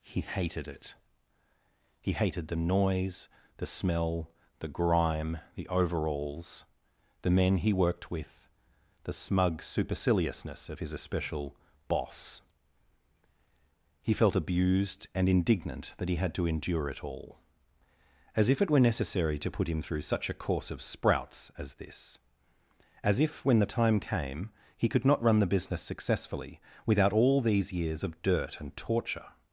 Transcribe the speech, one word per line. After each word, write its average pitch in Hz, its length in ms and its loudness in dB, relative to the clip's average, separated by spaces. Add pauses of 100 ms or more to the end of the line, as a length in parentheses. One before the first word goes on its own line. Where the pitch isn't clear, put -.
He - 200 -4
hated 85 460 -4
it. - 280 -14 (1040)
He 98 120 -2
hated 87 340 -2
the 82 80 -4
noise, 92 760 0 (280)
the - 80 -6
smell, 85 640 -2 (280)
the 80 80 -8
grime, 82 720 0 (180)
the 90 120 -8
overalls, 78 1000 -2 (560)
the 90 80 0
men 92 280 4
he 101 160 2
worked 90 360 0
with, - 400 -10 (540)
the 87 100 -4
smug 90 500 0
superciliousness - 1040 -2
of 78 100 -8
his 78 140 -6
especial 76 640 -6 (320)
"boss." - 540 -4 (1600)
He 110 140 0
felt 104 200 4
abused 92 800 2
and 92 160 2
indignant 87 680 0
that 87 120 -4
he 90 60 0
had 82 200 -2
to 87 120 0
endure 80 420 -2
it - 140 -10
all. 67 360 -12 (960)
As 110 140 4
if 135 120 2
it 190 100 2
were 147 80 6
necessary 92 580 2
to 87 140 -4
put 80 180 -2
him 80 120 0
through 78 240 -4
such - 260 -4
a - 60 -6
course - 360 -2
of 69 100 -8
sprouts - 760 0
as 71 180 -10
this! - 440 -12 (840)
As 104 160 4
if, - 260 0
when 123 140 6
the 101 80 4
time 113 320 2
came, 78 520 -4 (260)
he - 120 0
could 120 160 0
not 139 180 4
run 110 180 6
the 98 60 4
business 90 360 0
successfully - 760 -4 (260)
without 101 260 4
all 131 280 4
these 104 320 2
years 80 320 -2
of 82 180 -8
dirt 85 380 0
and 73 160 -10
torture! - 500 -4 (260)